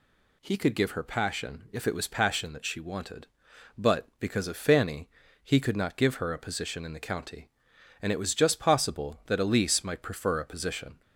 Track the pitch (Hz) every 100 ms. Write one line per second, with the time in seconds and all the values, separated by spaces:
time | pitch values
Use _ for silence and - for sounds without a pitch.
0 | _ _ _ _ - 101 135 110 98 -
1 | - - 101 - - 82 98 123 - -
2 | - - 104 - 85 78 - - 80 95
3 | - - - _ _ - - - 110 82
4 | - _ 104 101 90 85 - 151 95 73
5 | - _ _ _ - 139 127 101 92 -
6 | 131 - 85 80 - - - 87 82 78
7 | - 90 - 76 73 _ _ _ - _
8 | 101 98 95 - 160 - - 147 - 78
9 | 73 80 - 98 98 117 87 - 95 85
10 | - 92 98 80 73 85 87 - - -
11 | _